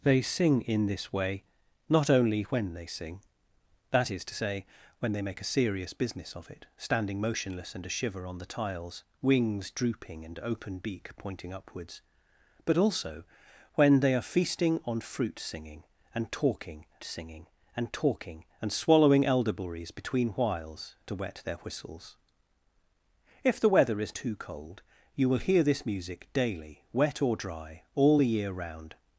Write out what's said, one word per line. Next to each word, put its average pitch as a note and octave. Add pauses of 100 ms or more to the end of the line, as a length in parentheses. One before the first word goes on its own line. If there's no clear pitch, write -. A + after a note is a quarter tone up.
They C3+
sing D3
in G#2+
this -
way G2 (440)
not D#3
only A2+
when G#2
they E2+
sing E2+ (720)
that B2
is F#2+
to -
say, G2+ (340)
when A#2
they G#2
make G2
a -
serious G2+
business -
of E2
it, - (120)
standing G2+
motionless G2
and F2+
a F#2
shiver G2
on F2+
the E2+
tiles, F2+ (180)
wings A#2
drooping G2
and E2
open A2
beak F#2+
pointing F2+
upwards, F#2 (640)
but D#3
also E2+ (500)
when C#3+
they C3
are A#2+
feasting E3
on A2+
fruit -
singing D#2 (320)
and A2+
talking E2+ (160)
singing D#2+ (300)
and A#2+
talking F2+ (160)
and G#2
swallowing D3
elderberries F#2+
between A#2+
whiles E2 (100)
to G#2
wet F#2
their E2+
whistles. - (1200)
If B3
the G#3+
weather A#2
is G#2
too A#2
cold D#2 (320)
you C3
will B2+
hear F#3
this C#3+
music F#2
daily, F2
wet C#3
or A#2+
dry, D#2+ (100)
all D3
the C#3+
year G#2
round. D#2+ (220)